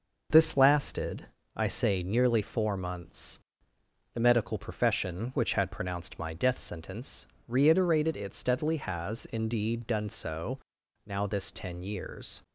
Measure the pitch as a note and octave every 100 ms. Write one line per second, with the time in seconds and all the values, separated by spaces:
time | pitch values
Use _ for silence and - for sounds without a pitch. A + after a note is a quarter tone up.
0 | _ _ _ D#3 - - C3+ D3 - -
1 | D#2+ G2 - _ _ - G#2+ - A#2 F#2+
2 | F2+ A2+ B2+ A#2 - - G#2+ F#2+ F2+ F2
3 | E2+ - - - _ _ _ _ _ _
4 | _ - A#2+ A#2 - G#2+ - - A#2+ -
5 | F#2+ F2 A#2+ C3+ A2+ - F#2 - F2+ F2
6 | - - D#2+ E2 B2+ B2+ - E2 - G2
7 | C3+ - - _ - B2 C#3+ E3+ F3 D#3+
8 | D#3 G#2 G2+ - - B2 D3+ D#3+ - F2
9 | F2 A2+ - A2+ A2+ A2+ G#2+ A#2 A#2 A2
10 | G#2 - E2 D#2 F2+ C3+ _ _ _ _
11 | - G2 G2+ G2+ - - F#2 F2 F#2 G#2
12 | D#2+ - - - _